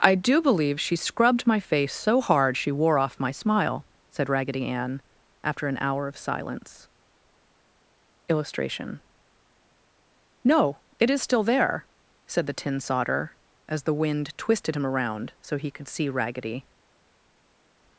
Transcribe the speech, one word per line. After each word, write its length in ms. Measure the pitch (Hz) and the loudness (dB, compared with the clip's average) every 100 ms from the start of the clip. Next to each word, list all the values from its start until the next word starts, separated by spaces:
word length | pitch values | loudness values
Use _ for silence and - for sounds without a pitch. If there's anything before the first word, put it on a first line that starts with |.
"I 120 | 190 | 6
do 260 | 190 202 294 | 4 4 4
believe 400 | 320 185 147 147 | 4 2 2 -2
she 140 | - | -2
scrubbed 500 | 170 - - 233 240 | -2 -4 2 4 4
my 140 | - 214 | 2 0
face 340 | - 147 139 | 2 0 0
so 280 | - - 247 | -2 0 2
hard 360 | 240 151 135 127 | 4 4 4 2
she 140 | 147 | -2
wore 260 | 139 165 147 | 0 2 2
off 220 | 135 - | 0 -2
my 120 | 131 | -4
smile!" 540 | - 214 214 151 123 - _ _ | -2 0 2 0 -2 -8 _ _
said 200 | - 139 | -6 -2
Raggedy 360 | 135 135 135 | 0 -2 -4
Ann, 360 | 120 123 127 135 _ _ _ _ | -4 -4 -4 -6 _ _ _ _
after 240 | - - 147 | -6 -4 -4
an 100 | 135 | -2
hour 300 | 139 139 143 | -2 -2 -6
of 100 | - | -8
silence. 720 | - - - 123 - - - _ _ _ _ _ _ _ _ _ _ _ _ _ - | -6 -6 -6 -10 -12 -20 -20 _ _ _ _ _ _ _ _ _ _ _ _ _ -2
[Illustration] 720 | 156 147 - 139 - - 147 _ _ _ _ _ _ _ _ _ _ _ _ _ _ | -2 -2 -6 -6 -6 -10 -12 _ _ _ _ _ _ _ _ _ _ _ _ _ _
"No, 360 | 240 311 151 139 _ _ | 2 4 2 -2 _ _
it 100 | 247 | 2
is 100 | 277 | 2
still 240 | - 240 | 2 2
there!" 440 | 208 262 185 - - _ _ _ - | 2 2 2 -2 -10 _ _ _ -4
said 200 | - 143 | -2 -2
the 60 | |
tin 260 | 143 143 135 | -4 -4 -4
solder, 580 | - 127 127 135 156 _ _ _ - | -2 -2 0 -2 -4 _ _ _ -8
as 160 | 156 | -4
the 100 | 160 | -2
wind 420 | 151 156 147 147 - | 0 0 0 -4 -6
twisted 380 | - 220 - | 0 0 0
him 120 | 147 135 | -2 0
around 460 | 131 120 107 120 _ | 0 0 -2 -8 _
so 160 | - 143 | -6 -4
he 160 | 143 | -4
could 160 | - 143 | -8 -12
see 220 | - 147 | -4 -2
Raggedy. 560 | 131 113 123 120 123 _ _ _ _ _ _ _ _ _ _ _ _ _ | 0 -2 -4 -6 -8 _ _ _ _ _ _ _ _ _ _ _ _ _